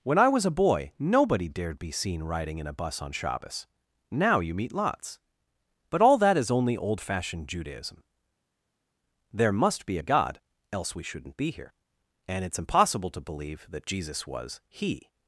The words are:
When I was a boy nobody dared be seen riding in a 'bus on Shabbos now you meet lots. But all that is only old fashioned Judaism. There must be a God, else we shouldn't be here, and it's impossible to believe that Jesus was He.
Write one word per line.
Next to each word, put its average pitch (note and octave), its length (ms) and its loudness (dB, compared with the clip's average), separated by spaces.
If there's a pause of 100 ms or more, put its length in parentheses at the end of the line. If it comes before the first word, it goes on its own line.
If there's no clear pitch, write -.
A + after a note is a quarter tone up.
When C#3+ 140 2
I A#3+ 120 8
was B3+ 160 2
a F#3 60 4
boy C3 460 2
nobody E3+ 500 2
dared D#2+ 320 -6
be E2 120 -8
seen E2+ 320 -4
riding D#2+ 340 -4
in D2+ 100 -6
a D2 60 -8
'bus D#2+ 280 -6
on C#2 100 -8
Shabbos - 560 -6 (440)
now E3+ 300 2
you E2 120 -2
meet G#2+ 200 -4
lots. - 460 -4 (680)
But E3 120 2
all C#4 160 10
that G3+ 200 6
is B2 140 2
only B2 240 4
old G#2 240 -2
fashioned F2 480 -4
Judaism. D2 560 -8 (1300)
There G#2+ 200 4
must D#3+ 340 0
be F#2 120 -2
a D#2 60 -2
God, F2 380 0 (320)
else F#2 240 -6
we F2 100 -8
shouldn't C2+ 320 -12
be D3 160 -4
here, B1+ 220 -16 (540)
and F#2 160 -4
it's F2+ 140 -6
impossible F#2+ 540 2
to - 80 -10
believe D2+ 500 -10
that D#2 160 -10
Jesus E2 400 -6
was B1+ 420 -10
He. - 420 -6 (180)